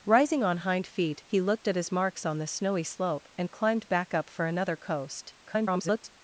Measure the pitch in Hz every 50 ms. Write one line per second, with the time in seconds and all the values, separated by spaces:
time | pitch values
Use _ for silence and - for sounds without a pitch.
0 | - 202 220 247 294 294 320 285 226 180 175 175 170 190 185 185 185 - - -
1 | 175 156 147 - - - - 190 180 196 214 - - 214 180 180 170 - 185 180
2 | 190 190 - - - 170 151 156 156 156 - - 202 196 202 180 160 - - -
3 | 185 180 156 143 - - - - 180 170 - - 214 220 226 226 - - 185 175
4 | 180 - - 160 151 - - - 170 165 170 180 190 185 165 - - - 165 147
5 | 135 139 - - - - - - - - - 220 220 196 180 185 - - 208 226
6 | - - - -